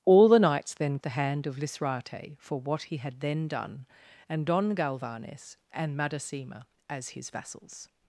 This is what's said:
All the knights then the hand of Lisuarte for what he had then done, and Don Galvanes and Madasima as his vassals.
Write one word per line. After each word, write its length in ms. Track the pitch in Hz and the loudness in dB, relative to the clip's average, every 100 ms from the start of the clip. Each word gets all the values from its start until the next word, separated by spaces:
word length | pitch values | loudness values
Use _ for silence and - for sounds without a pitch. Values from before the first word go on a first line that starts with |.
All 240 | - 190 220 | 10 10 10
the 120 | 226 | 8
knights 340 | 180 143 - | 8 4 -2
then 240 | - 147 139 | -4 -2 -2
the 60 | 151 | -4
hand 360 | 131 139 147 143 | -2 -2 -2 -4
of 120 | 131 | -6
Lisuarte 760 | 147 - 143 127 - 110 - 147 | -8 -4 -4 -4 -8 -14 -14 -18
for 220 | - 143 | -8 -6
what 220 | 135 151 | -4 -6
he 140 | - 151 | -6 -8
had 220 | 139 131 | -8 -6
then 280 | 147 151 156 | -4 -2 -4
done, 380 | 139 101 120 127 _ - - - | -6 -8 -12 -18 _ -20 -20 -8
and 180 | 160 147 | -4 0
Don 280 | 175 208 | 2 2
Galvanes 840 | 190 147 135 123 113 - 143 - - _ | 0 -2 -4 -8 -10 -12 -16 -18 -20 _
and 240 | - 160 143 | -6 -6 -2
Madasima 680 | 147 147 - 139 131 127 - _ - | -4 -4 -8 -10 -12 -16 -18 _ -12
as 200 | 143 123 | -10 -10
his 220 | 131 127 | -14 -10
vassals. 580 | - - - - - - _ | -12 -12 -18 -18 -20 -20 _